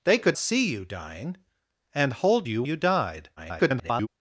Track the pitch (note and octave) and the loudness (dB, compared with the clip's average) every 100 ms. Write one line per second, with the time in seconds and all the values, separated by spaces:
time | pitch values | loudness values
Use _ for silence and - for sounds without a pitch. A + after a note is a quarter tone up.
0 | - A3+ F#3+ - - A#3+ A#3 G#2+ F2+ F#2+ | 4 4 2 0 -2 0 0 -2 -6 -10
1 | D#2+ D#2+ D#3+ F3+ _ _ _ _ _ C#3+ | -10 -10 -8 -10 _ _ _ _ _ -2
2 | C#3 A#2 F#3 A#3 D3+ A2 C3 D#3 F3+ F#3 | -2 2 4 4 2 -2 -2 0 0 2
3 | G2 D#2+ - - D#2+ F2 E3 C3 - A#2+ | -2 -6 -16 -18 -12 0 2 2 0 -2
4 | A2 _ | -2 _